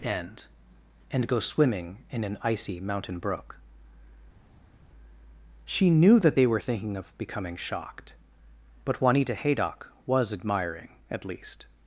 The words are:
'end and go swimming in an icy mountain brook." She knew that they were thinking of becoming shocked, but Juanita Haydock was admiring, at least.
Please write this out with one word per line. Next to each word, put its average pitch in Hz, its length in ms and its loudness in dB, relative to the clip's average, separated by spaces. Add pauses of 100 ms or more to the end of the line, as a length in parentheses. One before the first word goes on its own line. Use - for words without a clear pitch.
'end 92 440 -6 (640)
and 123 160 0
go 123 120 0
swimming 104 680 0
in 117 140 -6
an 104 180 -4
icy 104 380 -4
mountain 98 400 -6
brook." - 400 -6 (2000)
She - 240 2
knew 170 300 8
that 151 180 4
they 131 120 6
were 113 120 2
thinking 104 400 -4
of - 220 -10
becoming 92 380 -6
shocked, - 600 -10 (680)
but - 160 -2
Juanita 127 340 4
Haydock 113 580 -2 (140)
was 127 260 2
admiring, 92 640 -4 (140)
at - 140 -6
least. - 420 -12 (200)